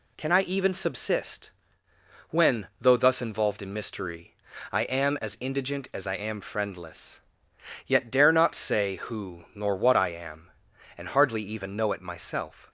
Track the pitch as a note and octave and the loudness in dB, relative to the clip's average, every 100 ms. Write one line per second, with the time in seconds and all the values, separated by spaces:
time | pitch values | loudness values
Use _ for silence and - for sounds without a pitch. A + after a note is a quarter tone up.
0 | _ - D3+ F3+ F3+ F#3+ F#3 F3+ E3+ - | _ -8 2 2 2 0 0 0 -4 -4
1 | - D#3 - - - _ _ _ _ _ | -2 -2 -2 -16 -18 _ _ _ _ _
2 | _ - - - D#3+ A#2 G2 _ B2 B2 | _ -20 -4 4 4 4 -6 _ 6 6
3 | B2+ B2+ A#2 G#2 G#2+ G2+ F#2+ G#2 G2 - | 6 2 -4 2 0 0 -6 -6 -6 -6
4 | F#2 E2+ E2+ _ _ - - G2+ A#2 C3 | -6 -6 -14 _ _ -16 -4 -2 -2 0
5 | C#3 D3 G#2+ - C3 C3+ C3 C#3 C3 G2 | 0 0 -6 -6 -4 -4 -4 -6 -6 -8
6 | F#2+ F#2+ G#2+ G#2+ - G#2+ G2+ F2+ E2 - | -6 -4 -4 -6 -6 -4 -4 -6 -12 -12
7 | - - _ _ _ _ - - - C3 | -16 -18 _ _ _ _ -18 -18 0 0
8 | A#2 C3 D3+ E3 E3 - - A2+ G2 F#2+ | 2 4 6 6 4 2 0 0 0 -2
9 | - A2 F#2+ F2 - G#2 G#2 F#2+ A#2+ A#2 | -6 -6 -6 -10 -14 -4 -2 4 4 4
10 | F#2 E2+ E2 D#2 E2 _ _ _ - - | 2 -4 -12 -14 -18 _ _ _ -20 -14
11 | F2+ C3 C#3+ A2+ G#2 G#2+ G2 G2+ A2 F2+ | -2 2 4 2 -4 -6 -6 -2 -2 -2
12 | F2+ F2 - C#3+ D#2+ - - | -6 -10 -6 -6 -6 -12 -20